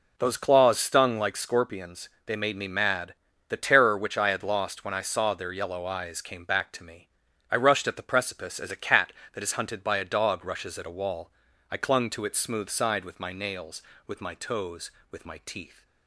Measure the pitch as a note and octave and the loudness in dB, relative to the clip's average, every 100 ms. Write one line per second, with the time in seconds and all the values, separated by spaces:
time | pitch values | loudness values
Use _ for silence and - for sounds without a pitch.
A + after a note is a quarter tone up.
0 | _ _ B2 A#2 - C3+ B2+ A2 - C#3 | _ _ -2 0 6 8 8 6 4 4
1 | C3 A2+ G2+ - - A#2+ B2 F#2+ F2+ F2+ | 4 2 -2 -2 0 0 0 -6 -12 -16
2 | - _ - G#2+ G#2+ G2 G2 F#2 G#2 F#2 | -18 _ -8 -4 -4 -4 -4 0 0 0
3 | F2 - _ _ _ A2+ - C#3 A#2+ G2+ | -6 -16 _ _ _ -8 6 6 8 4
4 | G#2 A2 G2+ F#2+ G2 G2+ F#2+ - G2+ F#2+ | -2 2 2 2 0 0 -2 -6 -6 -6
5 | - - G#2+ F2+ F2+ F#2 G2 F2+ F2+ F#2 | -2 0 0 0 -6 -4 -4 -4 -4 -6
6 | F2+ E2 - F#2 F2 F#2+ - - E2+ E2+ | -6 -10 -10 -14 -2 -2 -2 -14 -16 -20
7 | _ _ _ _ _ A#2 C3+ C#3 - - | _ _ _ _ _ 4 6 6 0 -6
8 | - B2+ - - F#2 - F2+ - - A#2 | 0 0 0 -10 -10 -8 -8 -8 2 4
9 | F2+ - - - G2+ - A2 G#2+ G#2+ G2+ | 2 -10 -16 -8 -4 -4 -6 -4 -2 -2
10 | F#2 G#2+ G#2+ F2+ F2+ F2 F#2 F2+ E2+ F2 | 0 2 2 0 -4 -8 -8 -10 -10 -6
11 | G2 E2+ - _ _ _ _ G2+ - C3 | -4 -4 -10 _ _ _ _ -6 2 2
12 | A#2 - G#2 - - A2 G2 - A#2 G#2 | 2 -4 -4 -4 -2 -4 -4 -2 0 0
13 | F2+ - F2+ F#2 G2+ F#2 D#2+ - - - | -4 -10 -10 -8 -8 -8 -12 -16 -20 -20
14 | - G#2 F#2 E2+ - A#2 F#2 E2+ - _ | -14 -10 -8 -10 -6 -4 -4 -8 -14 _
15 | _ - E2+ D#2+ - G2+ E2 - _ _ | _ -16 -14 -14 -12 -12 -14 -20 _ _